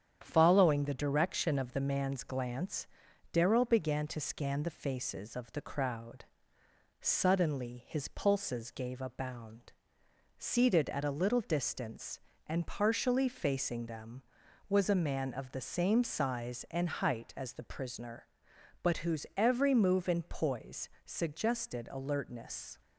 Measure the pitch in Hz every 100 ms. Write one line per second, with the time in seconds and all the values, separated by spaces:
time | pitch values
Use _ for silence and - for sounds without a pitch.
0 | _ _ - 160 165 190 175 143 143 135
1 | 143 147 165 - - 139 127 139 139 139
2 | 139 135 - 131 127 123 175 - - -
3 | - _ - 170 175 233 240 226 151 147
4 | 151 151 - - 139 143 156 - 139 127
5 | - - 107 127 117 - - - 131 117
6 | 117 131 - _ _ _ _ _ _ _
7 | - - 180 185 160 143 120 123 - 151
8 | - - 202 202 - 123 113 - 127 127
9 | 131 - 131 123 113 113 - _ _ _
10 | _ _ _ _ - - 247 180 - -
11 | 147 143 190 240 - 151 - - 113 117
12 | - - - _ - 170 165 - 208 226
13 | 254 254 262 - 147 135 - 120 117 113
14 | 110 127 - _ - - - 196 196 185
15 | 156 135 135 127 131 135 - - 180 226
16 | 233 - 135 123 120 123 - 170 175 -
17 | 180 117 - - 131 - - - 131 -
18 | 120 117 - _ _ - - - 175 170
19 | 170 160 - - 226 247 277 254 185 185
20 | 180 170 - - 151 120 190 - - -
21 | - - 160 147 220 240 - 120 113 135
22 | 135 143 - 120 - - - - _